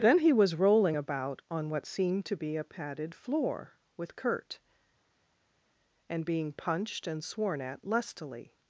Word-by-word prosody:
Then 230 Hz, +9 st, +9 dB
he 325 Hz, -3 st, +7 dB
was 200 Hz, -8 st, +6 dB
rolling 190 Hz, -2 st, +6 dB
about 140 Hz, -2 st, -3 dB
on 155 Hz, -2 st, -3 dB
what 150 Hz, -2 st, -2 dB
seemed 190 Hz, +1 st, 0 dB
to 205 Hz, -, -2 dB
be 155 Hz, -1 st, -4 dB
a 155 Hz, -, -1 dB
padded 155 Hz, 0 st, -8 dB
floor 300 Hz, +5 st, -2 dB, 0.2 s
with -, -, -8 dB
Kurt, -, -, -3 dB, 1.5 s
and 165 Hz, -1 st, -3 dB
being 160 Hz, -3 st, -1 dB
punched 180 Hz, +7 st, -3 dB
and 155 Hz, -2 st, -4 dB
sworn 200 Hz, -9 st, -2 dB
at 130 Hz, +1 st, -8 dB
lustily. 180 Hz, -, -4 dB
165 Hz, 150 wpm, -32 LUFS, 150-200 Hz, 1.5 s, Then